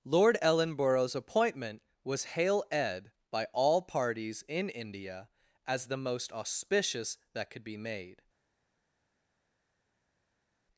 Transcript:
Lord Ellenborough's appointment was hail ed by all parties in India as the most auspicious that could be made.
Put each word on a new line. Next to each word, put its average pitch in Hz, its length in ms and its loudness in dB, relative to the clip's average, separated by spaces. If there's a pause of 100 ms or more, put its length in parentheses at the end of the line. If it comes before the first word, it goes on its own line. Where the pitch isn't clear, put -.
Lord 190 380 4
Ellenborough's 143 720 4
appointment 135 720 0 (200)
was 135 300 -4
hail 190 380 2
ed 107 400 -2 (180)
by 110 240 -2
all 151 300 4
parties 113 640 -2
in 175 220 -2
India 98 600 -10 (380)
as 127 220 -2
the 135 80 -2
most 127 340 -4
auspicious - 880 -2 (160)
that 107 160 -6
could 117 120 -14
be 107 140 -10
made. 104 460 -10 (2500)